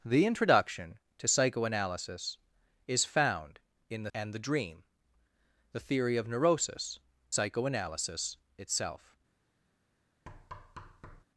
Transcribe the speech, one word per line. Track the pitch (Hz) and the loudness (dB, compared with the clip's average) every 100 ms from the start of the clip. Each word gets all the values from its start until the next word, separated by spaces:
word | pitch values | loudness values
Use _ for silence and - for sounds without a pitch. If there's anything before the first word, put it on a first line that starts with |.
The | 117 131 | 4 4
introduction | 208 233 208 113 - - 85 98 _ _ | 4 4 6 6 6 -10 -12 -14 _ _
to | - | 2
psychoanalysis | - 131 117 113 107 98 90 - 90 - - _ _ _ _ - | 4 4 2 0 0 -2 -4 -8 -8 -10 -12 _ _ _ _ -2
is | 123 | 0
found | - 156 143 90 76 - _ _ _ | 2 4 2 0 -8 -18 _ _ _
in | 113 | -8
the | 107 | -6
and | 113 107 | -6 -6
the | 107 | -6
dream; | 117 147 92 80 _ _ _ _ _ _ _ _ _ | -2 -2 -2 -10 _ _ _ _ _ _ _ _ _
the | 117 | -12
theory | - 135 123 117 | -2 0 2 0
of | 110 | 0
neurosis | 120 165 160 - - - - _ _ _ | 2 4 4 0 -4 -12 -12 _ _ _
psychoanalysis | - 107 117 131 123 90 80 - 82 - - _ - | -2 0 0 -2 -2 -4 -6 -8 -6 -8 -10 _ -18
itself. | 98 - 90 - - _ _ _ _ _ _ _ _ _ _ _ - - - - - - - - - - _ | -6 -4 -4 -6 -18 _ _ _ _ _ _ _ _ _ _ _ -20 -20 -18 -20 -18 -18 -18 -20 -20 -20 _